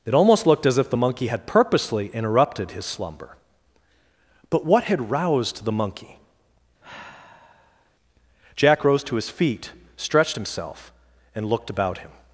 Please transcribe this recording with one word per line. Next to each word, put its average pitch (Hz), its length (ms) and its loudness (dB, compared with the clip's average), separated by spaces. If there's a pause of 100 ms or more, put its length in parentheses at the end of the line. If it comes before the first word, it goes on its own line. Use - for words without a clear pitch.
It 113 80 -2
almost 196 340 6
looked 156 180 4
as 127 120 4
if 135 120 0
the 127 80 0
monkey 123 320 -2
had 117 180 -6
purposely 151 680 0
interrupted 113 580 0
his 104 140 -12
slumber. 82 500 -12 (1120)
But 160 160 0
what 208 200 4
had 131 240 -2
roused 139 540 -2
the 110 80 -2
monkey? 107 460 -6 (2500)
Jack 147 280 4
rose 139 200 2
to - 120 -6
his 110 140 -4
feet, 135 420 -4 (240)
stretched - 420 0
himself, - 580 -10 (420)
and 107 100 -4
looked 110 240 -2
about 95 300 -2
him. - 120 -20 (220)